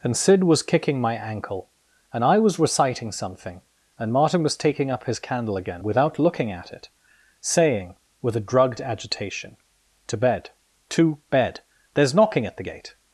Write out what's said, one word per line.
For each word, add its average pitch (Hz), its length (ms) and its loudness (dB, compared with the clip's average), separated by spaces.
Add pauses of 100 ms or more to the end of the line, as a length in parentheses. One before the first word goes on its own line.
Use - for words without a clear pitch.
And 120 140 -2
Sid 190 260 4
was 160 200 4
kicking 156 360 0
my 117 160 0
ankle 107 540 -8 (440)
and 117 100 -2
I 165 160 4
was 214 200 2
reciting 131 520 0
something 92 500 -12 (380)
and 113 120 -4
Martin 156 320 2
was 147 140 0
taking - 320 0
up 127 160 -6
his 117 140 -4
candle 113 380 -4
again 92 280 -8
without 120 380 0
looking 143 320 0
at 90 200 -14
it - 180 -20 (500)
saying 110 560 0 (260)
with 117 140 -2
a 117 40 0
drugged 127 420 2
agitation, 110 760 -8 (500)
"To 113 100 -6
bed; 113 320 0 (400)
to 160 300 2 (100)
bed; 127 320 0 (320)
there's 143 200 2
knocking 190 320 2
at - 120 -10
the 92 60 -12
gate." - 340 -14 (180)